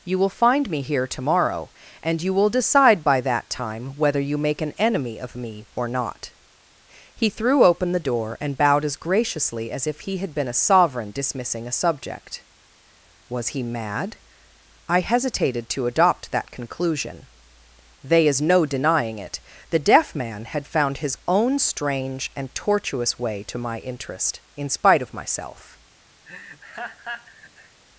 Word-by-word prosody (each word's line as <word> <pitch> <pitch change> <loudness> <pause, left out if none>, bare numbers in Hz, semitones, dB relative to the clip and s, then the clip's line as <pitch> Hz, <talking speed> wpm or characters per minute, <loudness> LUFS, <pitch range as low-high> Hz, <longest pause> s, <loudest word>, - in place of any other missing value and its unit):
You 185 +1 -2
will 195 +1 +2
find 245 +6 +3
me 150 -5 -3
here 135 -2 -1
tomorrow, 130 - -1 0.3
and 165 0 -2
you 190 +1 0
will 200 +2 +4
decide 250 - +6
by 135 -3 +4
that 125 -2 -2
time 115 +5 -6
whether 145 -1 +1
you 140 +1 -2
make 150 +1 -1
an 150 -1 -4
enemy 140 - -1
of 125 -1 -11
me 110 -3 -10
or 120 -1 -3
not." 125 0 -5 0.8
He 225 -2 +1
threw 245 +6 +3
open 175 0 +4
the 180 - 0
door, 115 -7 -3
and 145 -2 -4
bowed 145 +1 +4
as 150 -2 -1
graciously 155 - -1
as 130 - -2
if 150 -1 -5
he 195 -1 -5
had 185 -3 -6
been 145 -3 -2
a 120 - -6
sovereign 130 - +4
dismissing 125 -3 -3
a - - -10
subject. 165 +1 -3 0.8
Was 120 -1 -2
he 135 - -5
mad? 115 -4 -6 0.7
I 180 +1 +4
hesitated 190 - -1
to 130 +1 -2
adopt 120 - +2
that - - -3
conclusion. 155 +5 -5 0.8
They 165 +4 +4
is 145 -2 +3
no 175 +2 +4
denying 135 -5 0
it, - - -8 0.3
the 165 - +2
deaf 215 - +5
man 115 -3 -6
had 145 +4 -6
found 140 -3 0
his 145 -3 -3
own 230 +10 +2
strange 135 - -1
and 135 -2 -8
tortuous 135 - -1
way 110 -5 -4
to 115 +4 -8
my 115 -1 -6
interest, 125 0 -4
in 145 0 -6
spite 140 - +5
of - - -14
myself. - - -6
145 Hz, 155 wpm, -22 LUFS, 125-175 Hz, 0.8 s, decide